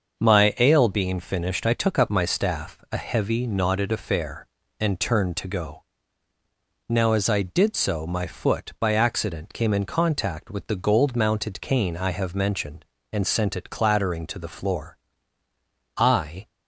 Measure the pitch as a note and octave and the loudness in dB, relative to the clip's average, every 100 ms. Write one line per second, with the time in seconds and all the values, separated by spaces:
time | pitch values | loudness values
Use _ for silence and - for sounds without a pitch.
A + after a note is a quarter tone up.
0 | _ _ A2+ G#2+ G#2 - B2 D#3 A#2 G2+ | _ _ 6 6 6 4 4 6 4 2
1 | F#2 F#2 - F#2 F2 F#2 A2+ A#2+ F#3+ - | -2 -2 -2 -2 -2 -2 -2 0 0 2
2 | A#2+ G2+ F2 - F#2+ E2 D2+ - - G2+ | 2 2 0 0 -2 -2 -8 -16 -8 -8
3 | - A#2 G#2 A#2 B2 G2 F#2 F#2+ G2+ A2 | -2 -2 0 -2 0 0 2 2 0 -4
4 | - F#2 D#2 D2 - _ _ _ G#2+ F#2+ | -2 -2 -2 -10 -18 _ _ _ -2 -2
5 | - A2+ F#2 E2+ F#2 F#2 D#2 D2+ _ _ | 0 2 0 -4 -4 -6 -6 -12 _ _
6 | _ _ _ _ _ _ _ _ - A#2 | _ _ _ _ _ _ _ _ -2 2
7 | A2+ A2 G2+ G#2 F#2+ - G#3+ - - E2 | 4 2 2 0 0 2 0 0 -2 -2
8 | D#2+ F2 F2 - C#3+ E2 - - A2 G#2+ | -2 -4 -4 -2 0 0 -4 -4 0 2
9 | A#2 - G#2 D#2+ D#2 - A2+ G2+ G2 - | 0 0 -4 -6 -12 -2 0 0 0 0
10 | E3+ D3+ G2 D#2 - G2 - G2 G#2 G#2+ | 0 0 -2 -6 -8 -8 -4 -2 2 4
11 | C#3 A#2+ G#2+ G#2+ - G2 - C3+ F#2 E2+ | 2 2 2 0 -2 -8 -2 0 0 -2
12 | F#2+ F2+ F#2 F#2+ G2 G2 - D#2+ _ _ | -2 -2 -2 0 0 0 -6 -12 _ _
13 | _ G#2+ F#2+ - G#2 F#2 - - A2 G#2+ | _ -2 -2 0 0 -2 -8 0 2 2
14 | F#2+ E2+ E2 F2+ E2 - G2 E2+ D2 _ | 0 -2 -6 -8 -10 -4 -2 -2 -6 _
15 | _ _ _ _ _ _ _ _ _ - | _ _ _ _ _ _ _ _ _ 0
16 | B2 A2+ D#2 F2 - _ | 2 2 -2 -12 -16 _